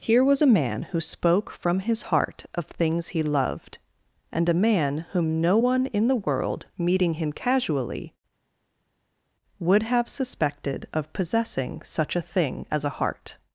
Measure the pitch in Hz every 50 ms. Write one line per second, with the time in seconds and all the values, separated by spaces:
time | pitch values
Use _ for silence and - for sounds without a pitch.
0 | - - 226 247 262 269 277 277 294 269 220 170 139 120 104 117 156 - - 151
1 | - - - _ - 170 170 202 208 - - - - 175 180 190 190 220 226 220
2 | - - - 147 - - - - - - - - 160 - - - 170 160 165 170
3 | 165 - - 165 156 151 147 143 131 - 71 - - - - - _ _ _ _
4 | _ _ _ _ _ _ - - 170 170 165 175 202 233 220 180 147 139 143 151
5 | 165 - - 180 165 160 160 160 165 170 196 220 240 247 254 254 254 - - 202
6 | 220 240 269 226 - 156 139 123 - 101 120 151 - _ _ - 170 175 185 180
7 | 180 170 160 151 170 151 147 - - 240 262 262 254 - 151 135 123 - - -
8 | - 156 _ _ _ _ _ _ _ _ _ _ _ _ _ _ _ _ _ _
9 | _ _ _ _ _ _ _ _ _ _ _ _ 175 165 190 214 220 226 247 240
10 | 240 - - - 262 - - - 156 143 - _ - 139 131 - - - - 156
11 | 147 _ _ - 185 - - 226 233 - - - 127 - - 151 - - - -
12 | 151 - - 175 165 - - 190 160 127 - - - - - 151 139 143 - -
13 | 135 92 - _ _ - - _ _ _